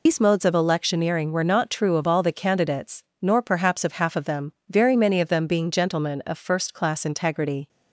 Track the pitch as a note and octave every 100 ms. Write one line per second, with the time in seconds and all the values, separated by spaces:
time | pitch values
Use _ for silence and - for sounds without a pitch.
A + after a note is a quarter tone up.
0 | E4 - G#3 G#3 F#3 E3+ E3 E3 - E3+
1 | E3+ E3+ D#3 E3 E3 G#3 B3 - G3+ E3
2 | D#3 F3 F3 - F#3+ F#3+ D3+ C#3 - -
3 | _ _ F#3 A#3 A#3 F3 F#3 F3+ E3 -
4 | E3 E3 D3 D3 C#3+ _ _ G3+ B3 B3
5 | G#3 F#3 E3 E3 D#3+ E3+ E3 - F#3 D#3+
6 | D3+ C#3 - D#3+ - F3+ - - E3 D#3
7 | D#3 D3 E3+ D#3 D3 C#3 C#3+ _ _